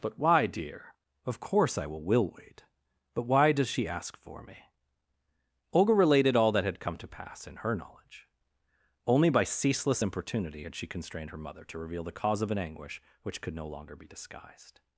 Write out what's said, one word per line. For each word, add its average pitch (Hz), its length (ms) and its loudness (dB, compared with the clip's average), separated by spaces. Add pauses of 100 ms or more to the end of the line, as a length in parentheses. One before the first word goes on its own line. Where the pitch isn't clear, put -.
"But 110 160 -6
why, 156 300 4
dear? 85 480 -8 (300)
Of 123 140 -4
course - 380 2
I 82 80 -4
will 78 160 -8
will 101 300 2
wait; - 320 -20 (500)
but 120 140 -4
why 139 240 6
does 135 160 0
she 113 200 -2
ask - 300 -8
for - 240 -16
me?" - 160 -18 (1160)
Olga 202 200 6
related 143 420 6
all 113 180 6
that 101 100 4
had 92 160 -2
come 80 180 -4
to - 100 -12
pass, - 380 -14
in - 120 -16
her 113 180 -2
knowledge. - 520 -14 (800)
Only 147 240 6
by 123 140 4
ceaseless - 600 0
importunity 87 600 -4
had 82 120 -12
she - 120 -10
constrained 82 440 -10
her 85 60 -12
mother 78 280 -12
to - 140 -12
reveal 82 260 -6
the 85 100 -10
cause 107 260 -2
of 107 100 -2
an 104 60 0
anguish 78 440 -8 (220)
which - 180 -10
could 82 140 -8
no 78 120 -8
longer 76 300 -12
be - 100 -20
disguised. - 720 -20 (180)